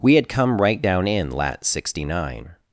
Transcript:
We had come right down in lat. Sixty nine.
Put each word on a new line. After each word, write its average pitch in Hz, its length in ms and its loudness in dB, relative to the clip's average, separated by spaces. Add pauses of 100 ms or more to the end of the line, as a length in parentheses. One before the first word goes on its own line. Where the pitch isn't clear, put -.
We 135 140 6
had 135 120 4
come 127 320 0
right 101 220 2
down 95 300 0
in 95 200 -2
lat. 67 360 -4
Sixty - 440 -6
nine. 78 420 -6 (220)